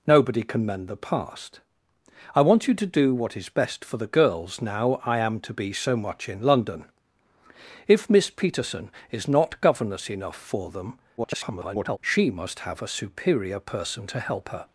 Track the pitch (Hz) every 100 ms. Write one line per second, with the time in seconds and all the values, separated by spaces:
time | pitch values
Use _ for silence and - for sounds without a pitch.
0 | - 151 131 113 107 120 107 95 92 101
1 | - 147 80 - - - _ _ _ _
2 | _ - - 147 147 220 - 220 196 151
3 | 139 127 113 104 90 - 123 - - 107
4 | 110 156 143 85 92 - 113 104 123 131
5 | 120 117 110 110 - 110 101 98 - 120
6 | 101 - - 98 127 135 104 85 - _
7 | _ _ _ _ _ - - - - 208
8 | - 202 - - 180 - - 90 - -
9 | - 117 143 143 165 - 170 139 110 95
10 | - 98 92 - - 107 87 98 98 -
11 | _ - 117 - - 92 - 104 - 104
12 | - - 185 90 90 - - 80 110 -
13 | 104 - 190 143 95 98 - 101 85 -
14 | 101 123 - 98 - 85 -